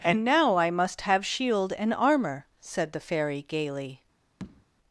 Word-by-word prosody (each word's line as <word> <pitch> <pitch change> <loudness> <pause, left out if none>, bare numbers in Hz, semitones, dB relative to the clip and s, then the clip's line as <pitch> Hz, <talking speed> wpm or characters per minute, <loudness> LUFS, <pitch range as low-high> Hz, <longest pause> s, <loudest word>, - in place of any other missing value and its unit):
"And 220 +7 +2
now 285 - +5
I 170 -1 +3
must 180 +1 -1
have 190 -1 +2
shield 210 -4 -1
and 215 +3 -1
armor," 230 - +1
said 165 -4 -5
the 160 - -6
fairy, 150 -4 -3
gaily. 140 -3 -6
180 Hz, 145 wpm, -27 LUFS, 150-220 Hz, -, now